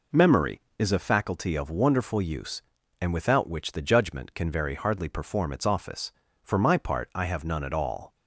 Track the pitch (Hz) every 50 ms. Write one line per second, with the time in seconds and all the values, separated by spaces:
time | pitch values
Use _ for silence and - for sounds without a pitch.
0 | _ _ - 147 175 180 135 87 73 60 50 - _ _ _ - 113 92 98 92
1 | - - 98 104 - - 92 - - 95 78 73 71 73 80 87 120 143 139 127
2 | 117 - - 107 95 82 78 60 50 - - - _ _ _ _ _ _ _ _
3 | 90 87 85 82 - - 131 135 - - 82 78 - - - 85 73 - 113 120
4 | 107 - - 67 62 - _ - 85 82 73 82 76 71 69 - - 107 110 95
5 | 82 76 - - 78 - - 104 90 76 69 - - 107 101 - - - - -
6 | - - _ _ _ _ _ _ _ - 107 95 104 143 180 - _ - 69 62
7 | 60 _ _ 92 92 87 90 78 76 82 82 78 71 69 71 80 73 62 52 50
8 | - - _ _ _